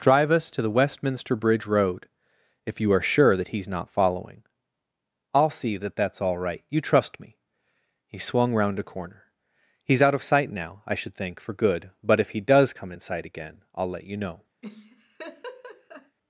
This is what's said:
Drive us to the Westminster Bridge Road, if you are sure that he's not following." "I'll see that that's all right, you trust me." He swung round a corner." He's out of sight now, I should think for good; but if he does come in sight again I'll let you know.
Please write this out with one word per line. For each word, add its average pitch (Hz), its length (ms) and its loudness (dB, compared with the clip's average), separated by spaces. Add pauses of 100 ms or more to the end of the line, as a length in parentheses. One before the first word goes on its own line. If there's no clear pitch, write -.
Drive 143 300 4
us 165 180 0
to - 140 -6
the 110 80 -2
Westminster 131 640 -2
Bridge 110 320 0
Road, 101 420 0 (560)
if - 160 -6
you 107 100 2
are 92 120 4
sure 123 340 4
that 92 120 -4
he's 101 180 -8
not 87 200 -6
following." 92 540 -2 (880)
"I'll 147 200 4
see 110 260 -4
that 98 180 -8
that's 101 240 -2
all 92 200 -2
right, 87 300 -6
you 151 120 -2
trust - 380 0
me." - 180 -20 (720)
He - 100 -16
swung 123 380 0
round 101 240 0
a 101 40 -6
corner." - 420 -14 (600)
He's 131 160 2
out 139 140 4
of 131 80 -6
sight 143 260 2
now, 92 380 -10
I 104 80 -2
should - 180 -10
think 92 260 -8
for - 140 -12
good; 95 380 0 (100)
but 104 180 4
if 104 120 -2
he 110 100 -6
does 135 320 4
come 92 220 -14
in 87 80 -16
sight 85 260 -8
again 80 380 -16 (100)
I'll 92 160 -4
let 87 140 -10
you 98 140 -10
know. 98 260 -8 (1900)